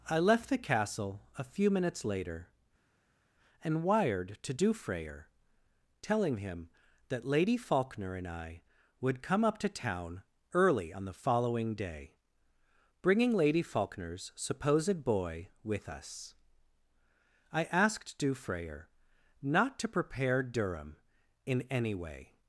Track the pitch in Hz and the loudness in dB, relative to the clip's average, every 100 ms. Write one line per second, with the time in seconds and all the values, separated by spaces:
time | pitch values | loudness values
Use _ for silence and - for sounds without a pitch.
0 | - 160 185 226 - 262 - 117 104 - | 0 2 4 4 2 -4 2 0 2 -2
1 | 98 98 - - 131 - 202 196 175 - | -6 -6 -12 -12 -8 2 4 4 0 -2
2 | 110 98 87 82 87 _ _ _ _ _ | -2 -2 -4 -8 -12 _ _ _ _ _
3 | _ _ _ _ _ _ 165 160 170 220 | _ _ _ _ _ _ -2 0 4 4
4 | 156 95 92 101 - 135 202 214 - 87 | 4 2 -2 -8 -8 2 2 2 -2 -4
5 | 78 73 - _ _ _ _ _ _ _ | -4 -10 -18 _ _ _ _ _ _ _
6 | - 214 185 110 98 85 82 _ _ _ | -2 0 2 0 -4 -8 -12 _ _ _
7 | _ 123 131 147 185 240 - 143 131 - | _ -6 2 2 4 0 2 2 2 -6
8 | 95 92 90 85 82 82 _ _ _ _ | -6 -6 -6 -8 -10 -14 _ _ _ _
9 | 127 131 - 196 226 220 196 - 120 90 | -4 -4 -2 2 2 0 -6 -4 -4 -4
10 | 85 90 - _ _ 175 185 123 80 95 | -6 -10 -16 _ _ 2 4 4 -2 -8
11 | 95 90 - 120 120 117 113 104 95 78 | -8 -4 0 2 2 0 -2 -2 -6 -6
12 | 69 _ _ _ _ _ _ _ _ _ | -14 _ _ _ _ _ _ _ _ _
13 | 180 208 247 214 147 160 160 117 98 - | 2 4 4 6 6 4 2 0 -2 -4
14 | 85 90 - - - 131 147 151 185 180 | -8 -8 -12 -12 -6 -2 2 4 2 0
15 | 127 104 87 82 90 _ 107 104 - 67 | 0 0 0 -6 -12 _ -4 -4 -4 -12
16 | - - - _ _ _ _ _ _ _ | -12 -16 -16 _ _ _ _ _ _ _
17 | _ _ _ _ _ 156 160 175 214 - | _ _ _ _ _ -4 0 4 4 2
18 | - - 139 131 - 90 85 76 - _ | -12 -2 0 0 -4 -4 -6 -10 -16 _
19 | _ _ _ _ 139 165 254 - 226 185 | _ _ _ _ 0 2 2 -2 -2 -2
20 | 156 123 131 127 131 117 98 82 76 76 | -2 -2 2 2 0 -2 -2 -4 -10 -16
21 | _ _ _ _ - 127 127 131 113 98 | _ _ _ _ -2 -2 0 -2 -2 -4
22 | 82 67 65 _ | -6 -10 -16 _